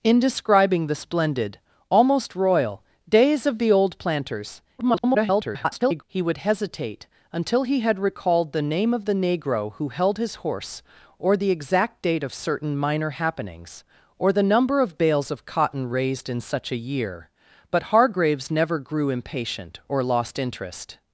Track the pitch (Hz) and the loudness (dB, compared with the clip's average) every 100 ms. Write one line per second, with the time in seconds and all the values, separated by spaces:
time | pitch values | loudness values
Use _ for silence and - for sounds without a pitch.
0 | 226 240 254 - - 196 196 180 156 147 | 4 4 4 -2 4 4 6 2 0 -4
1 | - 170 156 127 104 - _ _ _ 196 | -2 0 0 0 -4 -6 _ _ _ 4
2 | 254 277 - 180 190 175 117 98 _ _ | 4 2 -2 -2 2 4 2 -4 _ _
3 | - 214 269 302 294 220 233 196 190 - | 2 6 6 4 0 0 4 4 4 -2
4 | 180 151 135 107 104 - _ - 247 233 | -2 -2 -4 -8 -10 -16 _ -4 0 2
5 | 247 254 214 202 143 101 156 - 247 156 | 2 2 2 0 0 -4 -6 -2 -2 -2
6 | _ 185 170 147 202 214 202 - 120 101 | _ -4 0 0 0 -2 -4 -6 -8 -10
7 | - _ _ 170 170 247 254 277 226 190 | -18 _ _ -6 0 0 2 0 0 0
8 | 196 196 185 170 165 156 147 160 226 240 | -2 -2 0 2 0 -2 -2 0 0 0
9 | 202 196 180 175 143 113 104 - 147 151 | -2 0 0 -2 0 -2 -2 -6 -8 0
10 | 185 208 226 - 160 101 - - _ - | 0 0 -6 -4 -6 -6 -8 -16 _ -20
11 | - _ 180 196 196 170 139 185 226 _ | -20 _ 0 2 2 -2 0 0 0 _
12 | 175 165 139 - - 147 151 143 143 151 | -2 -2 -4 -6 -4 -4 -4 -2 -2 -2
13 | 156 131 165 156 104 82 85 - _ _ | -4 -4 -4 -4 -10 -12 -18 -20 _ _
14 | _ _ 190 196 202 220 262 277 240 160 | _ _ 0 2 4 4 2 0 0 0
15 | 160 147 139 147 - - 151 139 127 127 | 2 2 -2 -10 -6 -2 -2 -2 -4 -2
16 | 131 131 - 120 - 135 - 123 120 139 | -2 -4 -6 -8 -4 -6 -4 -8 -6 -4
17 | 104 87 - _ _ _ _ 175 - 220 | -6 -8 -18 _ _ _ _ -4 2 4
18 | 247 185 160 143 - 156 160 165 127 156 | 4 2 0 0 -2 0 0 -2 -4 -2
19 | 143 123 - 139 117 - 85 - _ 139 | 0 -2 -4 -6 -6 -8 -12 -18 _ -2
20 | 127 120 117 - 127 - 92 - - - | 0 0 -2 -4 -6 -6 -12 -12 -18 -20
21 | _ | _